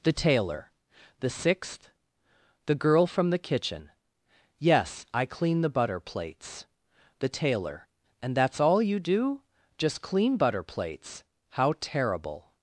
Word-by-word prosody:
THE 160 - +4
TAILOR 130 - +1 0.5
The 130 - -1
sixth? 175 +8 -2 0.7
THE 150 - +3
GIRL 155 +4 +5
FROM 175 0 +1
THE 175 - +2
KITCHEN 100 - -4 0.7
Yes, - - +3
I 125 +2 +1
clean 165 +5 0
the 160 - +2
butter 120 -9 0
plates. 80 -2 -10 0.5
THE - - -1
TAILOR - - -3 0.3
And 130 +2 -4
that's 130 +2 +2
all 170 +8 +6
you 205 -2 +1
do? 240 +11 0 0.4
Just 155 -2 -1
clean 225 +7 +1
butter - - +2
plates? - - -9 0.3
How - - +2
terrible! - - -4
155 Hz, 135 wpm, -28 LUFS, 130-180 Hz, 0.7 s, all